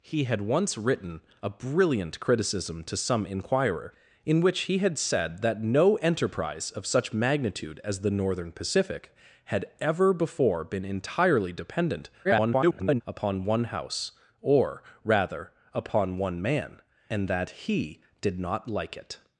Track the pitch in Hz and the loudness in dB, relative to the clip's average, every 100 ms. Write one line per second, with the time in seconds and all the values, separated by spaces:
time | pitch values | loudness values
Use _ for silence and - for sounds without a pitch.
0 | - 156 123 107 101 147 202 - 110 135 | -4 -2 0 -2 0 0 0 -2 0 0
1 | 92 80 _ _ 101 - 123 156 185 120 | -4 -12 _ _ -8 -6 -2 2 4 4
2 | 82 - - 117 101 98 82 82 82 98 | 0 -4 2 2 2 -2 -4 -8 -6 -6
3 | - 120 98 95 - 131 131 82 - _ | 0 0 0 -4 0 2 2 0 -8 _
4 | _ _ - 160 180 175 - 190 196 165 | _ _ 2 4 4 2 -2 2 2 0
5 | - 110 82 85 113 104 110 135 185 214 | -2 0 -2 -2 -2 0 2 6 6 6
6 | 165 170 107 - 78 78 - - - 127 | 2 2 0 -2 -4 -4 -8 -8 0 0
7 | - 107 120 147 120 - 78 73 104 98 | 0 0 0 2 -2 -4 -10 -8 -6 -2
8 | 101 101 95 92 85 - - 190 190 73 | 0 2 0 0 -6 -8 0 2 2 -6
9 | - _ - - - 104 - _ 147 160 | -12 _ -20 -20 -4 -4 -4 _ -2 2
10 | 190 180 165 - 123 82 80 98 98 98 | 2 4 -2 2 2 2 -4 -6 -4 -6
11 | - - 180 127 92 87 85 - 175 80 | -4 2 4 4 0 -6 -6 -2 -2 -2
12 | - _ 190 110 113 131 165 - 95 120 | -8 _ 2 4 4 4 2 2 0 0
13 | - - 104 95 95 110 110 90 64 - | -2 -4 -2 0 0 0 0 -4 -6 -8
14 | - _ _ _ 120 139 85 69 - - | -8 _ _ _ 2 4 2 -4 -18 -8
15 | 104 107 90 78 - _ _ 127 - 110 | 2 2 2 -4 -12 _ _ -8 -2 0
16 | 95 92 95 87 101 143 76 - _ _ | 0 -2 -2 -2 -2 -2 -4 -14 _ _
17 | _ 107 98 90 90 - - 202 80 - | _ -4 0 -2 -2 -6 -4 -2 -4 -10
18 | _ _ 104 90 90 104 - 101 85 - | _ _ -4 -2 -4 -4 -4 -6 -6 -10
19 | - - _ | -16 -20 _